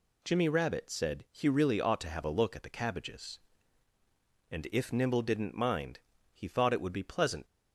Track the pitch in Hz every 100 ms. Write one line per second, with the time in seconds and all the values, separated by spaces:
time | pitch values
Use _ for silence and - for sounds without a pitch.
0 | _ _ - 175 165 160 165 - - -
1 | 78 73 - - 151 135 151 104 65 110
2 | 82 80 76 80 113 - - - 117 90
3 | - - - - _ _ _ _ _ _
4 | _ _ _ _ _ 87 - 113 - 117
5 | 127 123 117 107 104 - 123 92 67 64
6 | _ _ _ _ 92 - 123 107 92 95
7 | - - 160 78 - _ _